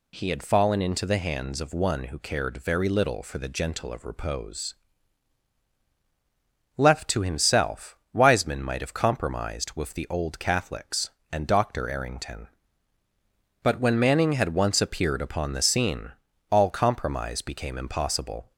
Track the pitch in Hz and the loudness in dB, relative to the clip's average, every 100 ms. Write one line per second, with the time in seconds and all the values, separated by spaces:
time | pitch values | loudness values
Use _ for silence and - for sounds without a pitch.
0 | _ - 95 76 - 104 104 101 92 90 | _ -6 -4 -4 2 4 4 2 0 -2
1 | 92 104 87 69 65 67 78 85 92 71 | 0 0 0 -4 -4 -6 -6 0 0 0
2 | 64 76 - 73 65 62 - 85 98 101 | -6 -10 -6 -4 -4 -4 -2 2 2 2
3 | 90 53 - - 67 - 82 78 65 60 | 2 -2 -8 -8 -6 -4 -4 -4 -8 -8
4 | 62 - 80 69 52 50 - - _ _ | -10 -6 -4 -4 -6 -10 -10 -12 _ _
5 | _ _ _ _ _ _ _ _ _ _ | _ _ _ _ _ _ _ _ _ _
6 | _ _ _ _ _ _ _ - 147 156 | _ _ _ _ _ _ _ 4 6 6
7 | - 113 92 76 - 117 58 53 - _ | 0 -2 0 2 4 4 2 -4 -14 _
8 | _ 107 135 113 82 67 65 64 65 - | _ 6 8 8 2 -4 -4 -4 -6 0
9 | 113 - 71 62 57 55 - - 76 - | 0 2 -4 -4 -6 -8 -8 -6 -6 -6
10 | - 87 82 - - 90 - - - - | -4 -4 -4 -4 0 0 -2 -12 -6 -6
11 | - _ _ 78 76 101 107 - 62 67 | -6 _ _ -6 2 2 2 -4 -4 -6
12 | 62 64 - 55 - _ _ _ _ _ | -6 -10 -12 -14 -18 _ _ _ _ _
13 | _ _ _ _ _ _ 123 117 120 117 | _ _ _ _ _ _ 0 2 2 4
14 | 123 147 160 139 90 82 101 - 101 - | 4 6 4 2 0 2 2 2 -2 0
15 | 85 65 69 85 71 67 - 127 117 64 | 0 0 -4 -4 -4 0 0 2 0 -2
16 | 53 - _ _ _ 104 98 - 117 120 | -10 -18 _ _ _ 2 4 2 0 2
17 | 76 65 57 57 - 71 76 64 67 - | -4 -4 -6 -8 -8 -8 -8 -6 -6 -4
18 | 73 - 69 55 - | -2 -2 -6 -10 -12